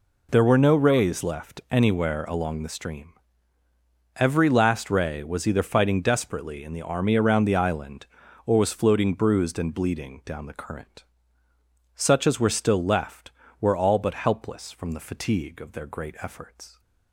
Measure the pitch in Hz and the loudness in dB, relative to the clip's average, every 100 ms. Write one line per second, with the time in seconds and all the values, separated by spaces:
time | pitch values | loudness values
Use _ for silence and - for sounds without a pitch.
0 | _ _ _ 117 117 127 143 156 143 135 | _ _ _ 4 6 6 6 6 4 4
1 | 92 80 90 78 - - _ 123 117 90 | 2 -2 -6 -6 -12 -20 _ 2 2 2
2 | 82 76 80 85 80 78 78 - - 73 | -2 -4 -6 -4 -4 -6 -8 -10 -12 -12
3 | 78 _ _ _ _ _ _ _ _ _ | -16 _ _ _ _ _ _ _ _ _
4 | _ - 131 151 160 123 110 113 - 95 | _ 0 2 4 4 6 4 2 0 0
5 | 82 73 73 87 110 98 - 110 101 95 | 0 -4 -6 -4 0 0 2 2 2 2
6 | 92 120 - 73 76 73 76 82 - 87 | 0 -2 -4 -10 -10 -12 -10 -10 -8 -4
7 | 101 110 110 110 104 98 90 80 69 69 | 0 2 4 2 2 2 0 -4 -10 -18
8 | - _ - - - 113 101 - 110 104 | -20 _ -20 -14 0 2 2 2 2 2
9 | 98 87 110 101 85 87 85 80 90 82 | 0 0 2 2 0 -2 -6 -2 -4 -4
10 | 69 67 - 76 73 - - 73 - - | -8 -14 -12 -12 -12 -14 -14 -16 -16 -20
11 | _ _ _ _ _ _ _ _ _ - | _ _ _ _ _ _ _ _ _ -6
12 | - 139 156 135 113 - - 101 87 101 | 0 2 2 0 -2 0 0 0 2 -2
13 | 71 - - _ - _ 104 90 95 104 | -2 -18 -20 _ -20 _ -2 2 2 0
14 | 101 - - 107 - - - - 85 78 | -2 -2 -2 -2 -6 -14 -18 -12 -8 -8
15 | - - - 101 73 82 78 - 73 - | -10 -8 -2 -2 -4 -14 -14 -14 -12 -12
16 | 78 - 90 - - _ - _ _ _ | -12 -12 -14 -14 -20 _ -20 _ _ _
17 | _ | _